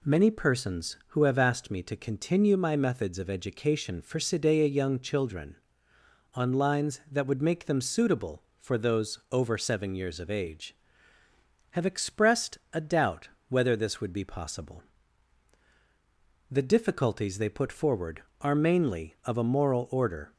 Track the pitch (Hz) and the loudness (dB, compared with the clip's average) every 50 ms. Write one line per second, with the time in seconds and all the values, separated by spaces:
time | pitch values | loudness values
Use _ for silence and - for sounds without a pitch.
0 | - 147 147 165 202 226 214 - - 151 127 123 - 98 92 85 82 - - - | 2 2 4 6 6 4 4 2 0 0 0 2 -2 -6 -6 -6 -6 -8 -12 -14
1 | _ _ - 156 147 139 127 135 127 127 123 - - - 104 92 85 - 107 - | _ _ 0 2 2 4 4 4 2 2 2 -2 -6 -6 -8 -8 -6 -8 -10 -10
2 | - - 107 101 - - 175 196 208 208 202 190 180 160 151 147 135 127 123 - | -6 -8 -8 -8 -4 0 2 4 4 4 4 2 2 0 0 0 0 0 0 -2
3 | 110 95 87 95 92 90 98 92 - 98 - - - 151 151 143 - - 92 85 | -4 -4 -4 -6 -6 -4 -6 -6 -6 -8 -10 -2 0 0 0 0 -2 -8 -8 -8
4 | - - - 160 - - - 165 143 156 156 156 151 147 139 139 135 135 135 127 | -10 -8 -8 -6 -4 -2 -2 2 2 4 4 4 4 2 2 0 0 0 -2 -2
5 | 127 - - 139 135 120 101 87 73 71 - _ _ _ _ _ _ _ _ _ | -4 -2 -2 -2 -2 -2 -4 -10 -12 -12 -16 _ _ _ _ _ _ _ _ _
6 | _ _ _ _ _ _ _ 127 123 127 127 135 143 143 143 143 147 151 135 - | _ _ _ _ _ _ _ -2 -2 0 2 2 2 2 2 2 0 -2 -4 -8
7 | _ - 135 143 135 131 139 131 147 165 175 170 - - 147 135 127 - - - | _ -6 -4 -2 0 0 0 0 2 0 0 0 -2 -2 -2 -2 -2 -2 0 0
8 | 240 226 170 107 98 82 76 - _ _ _ _ - - 131 113 107 120 117 110 | 2 2 2 0 -2 -10 -10 -12 _ _ _ _ -4 -4 -2 0 2 2 2 2
9 | 107 104 - - _ _ - 127 127 113 113 104 - - 117 98 101 98 95 92 | 0 -4 -8 -14 _ _ -2 -2 0 0 -2 -2 -2 -2 -2 -2 -2 -4 -4 -4
10 | 92 90 82 85 87 85 104 104 92 82 76 73 - - _ _ _ _ _ _ | -6 -6 -6 -8 -8 -6 -4 -4 -4 -6 -8 -14 -18 -18 _ _ _ _ _ _
11 | _ _ _ _ _ _ _ _ _ _ _ _ _ _ - 180 170 190 185 - | _ _ _ _ _ _ _ _ _ _ _ _ _ _ -6 -4 -4 -2 -4 -4
12 | - - - - 214 220 240 - - - - - _ _ - 165 156 147 175 160 | -8 -8 0 4 4 6 6 4 -2 -8 -10 -18 _ _ -6 -6 -2 2 2 4
13 | 143 101 80 - - - _ _ _ _ 127 127 123 127 117 104 110 101 - - | 4 2 0 -4 -14 -20 _ _ _ _ 0 2 4 4 2 2 0 -2 -2 -4
14 | 107 95 87 101 95 - - 95 82 78 - - 80 - - - - _ _ _ | -6 -6 -4 -6 -6 -6 -8 -10 -10 -10 -10 -12 -12 -12 -16 -20 -20 _ _ _
15 | _ _ _ _ _ _ _ _ _ _ _ _ _ _ _ _ _ _ _ _ | _ _ _ _ _ _ _ _ _ _ _ _ _ _ _ _ _ _ _ _
16 | _ _ _ _ _ _ _ _ _ _ 127 139 135 127 214 233 226 - - - | _ _ _ _ _ _ _ _ _ _ 0 0 4 4 4 4 4 0 0 2
17 | 139 113 101 - 110 98 92 101 110 104 - - 139 - - - - 151 127 95 | 0 0 2 0 -4 -4 -2 -2 -2 -4 0 -2 -4 -4 -2 -2 0 0 0 0
18 | 87 82 80 - - _ _ _ - 143 143 147 151 165 175 180 170 127 92 82 | -2 -8 -8 -12 -18 _ _ _ -2 0 2 4 4 4 4 4 2 2 0 -4
19 | 80 80 _ _ _ - 113 120 117 117 127 139 143 139 127 123 123 - - 131 | -6 -10 _ _ _ -2 -2 0 0 2 2 2 2 2 2 0 -2 -2 0 0
20 | 127 107 85 76 73 - _ | 0 0 -2 -6 -12 -14 _